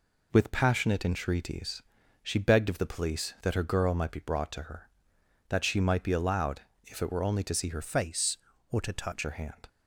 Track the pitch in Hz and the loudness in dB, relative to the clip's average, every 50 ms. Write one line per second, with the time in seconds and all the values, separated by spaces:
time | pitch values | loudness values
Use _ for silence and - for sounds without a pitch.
0 | _ _ _ _ _ _ - 113 - - - - 131 127 120 - - 113 101 95 | _ _ _ _ _ _ 4 4 4 4 0 2 4 4 4 2 2 2 0 2
1 | - 87 87 - - - 87 87 - - - 85 87 - - - _ _ _ _ | 2 0 -2 0 0 0 -2 -2 -2 -4 -8 -8 -8 -8 -10 -10 _ _ _ _
2 | _ _ _ _ _ - - 104 98 - 110 110 107 98 87 - 90 - - - | _ _ _ _ _ -4 -2 0 4 6 6 6 6 2 -2 -2 -4 -4 -2 -4
3 | 85 82 80 78 - - - - - 92 - 92 87 82 - 95 92 92 87 85 | -2 -2 -2 -4 -6 -8 -10 -4 -4 -2 0 0 0 2 2 4 4 4 2 2
4 | 82 80 - 78 - - 80 73 78 - - - 76 - - - - _ _ _ | 0 -2 -4 -8 -4 -2 -2 -2 -2 -4 -8 -12 -10 -10 -12 -16 -16 _ _ _
5 | _ _ _ _ _ _ _ _ _ _ 98 92 - - - 101 92 92 92 92 | _ _ _ _ _ _ _ _ _ _ -2 0 0 0 2 2 4 4 2 2
6 | - - 90 82 85 92 98 98 82 71 69 - - _ _ _ _ - - - | 2 0 0 2 2 0 0 0 0 -2 -4 -6 -14 _ _ _ _ -18 -6 -4
7 | 90 82 90 87 90 101 104 101 92 - 107 - - 87 82 - - - - 139 | -4 -2 -2 0 0 2 0 0 0 0 -2 -2 -2 -4 -4 -6 -8 -2 -2 -2
8 | 98 82 - - - - - _ _ _ _ _ _ _ - 110 - - - - | -2 0 -4 -2 -2 -2 -2 _ _ _ _ _ _ _ -2 -2 -2 -2 -6 -6
9 | - 90 87 - - 76 - - 80 76 - _ - - _ _ _ | -6 -6 -6 -4 -6 -6 -6 -6 -8 -8 -8 _ -20 -20 _ _ _